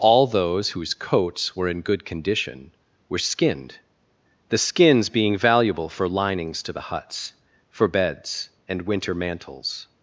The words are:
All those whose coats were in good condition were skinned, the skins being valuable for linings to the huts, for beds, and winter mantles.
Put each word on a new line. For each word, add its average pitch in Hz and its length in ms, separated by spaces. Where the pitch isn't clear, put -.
All 117 240
those 98 460
whose 82 240
coats - 640
were 92 100
in 87 140
good 95 240
condition 80 640
were - 80
skinned, 82 600
the 113 80
skins 139 500
being 104 300
valuable 107 500
for - 180
linings 90 580
to - 100
the - 180
huts, - 400
for 107 180
beds, 90 640
and 90 200
winter 95 260
mantles. 85 720